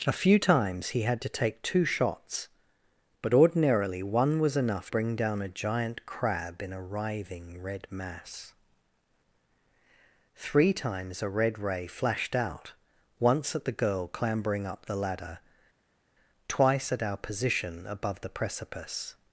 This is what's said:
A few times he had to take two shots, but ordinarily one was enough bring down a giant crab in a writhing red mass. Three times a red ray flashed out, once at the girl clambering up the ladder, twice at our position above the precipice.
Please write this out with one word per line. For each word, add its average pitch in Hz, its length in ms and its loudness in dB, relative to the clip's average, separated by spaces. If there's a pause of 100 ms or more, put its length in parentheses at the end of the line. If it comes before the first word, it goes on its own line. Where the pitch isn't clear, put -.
A 139 60 0
few 202 260 6
times 101 500 2
he 117 140 0
had 117 180 0
to - 80 -6
take - 320 -2
two 180 240 2
shots, - 640 -2 (720)
but 113 140 2
ordinarily 127 640 6
one 123 380 2
was 147 180 2
enough 110 340 -2
bring 113 280 -2
down 107 280 -2
a 98 60 -6
giant 113 580 -4
crab 87 560 -4
in 92 100 -8
a 95 80 -8
writhing 92 800 -6
red 95 300 -8
mass. 92 640 -10 (1800)
Three 170 380 4
times 92 480 -4
a 104 80 -2
red 110 300 2
ray 92 280 -2
flashed - 480 -2
out, 117 380 -2 (460)
once 131 360 4
at - 100 -4
the 113 140 -4
girl 95 280 0
clambering 107 580 -2
up 92 220 -8
the 104 100 -4
ladder, 90 440 -4 (1080)
twice 135 440 4
at 123 100 0
our 101 160 -2
position 98 680 -4
above 101 340 -4
the 98 80 -8
precipice. - 840 -8 (180)